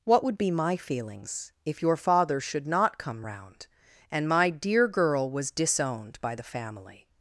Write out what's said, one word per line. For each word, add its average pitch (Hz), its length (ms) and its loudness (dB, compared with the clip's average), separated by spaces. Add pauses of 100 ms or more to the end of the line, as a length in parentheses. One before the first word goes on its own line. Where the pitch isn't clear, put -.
What 233 220 6
would 254 140 -2
be 202 120 0
my 170 280 2
feelings, 110 720 -8 (140)
if 151 160 -4
your 165 160 4
father 175 420 4
should 143 260 -6
not 175 340 0
come 113 280 -10
round, 98 420 -14 (440)
and 151 180 -2
my 170 220 4
dear 208 360 2
girl 147 440 2
was 139 200 -4
disowned 127 720 -2
by 120 140 -4
the 117 80 -12
family? 107 640 -12 (140)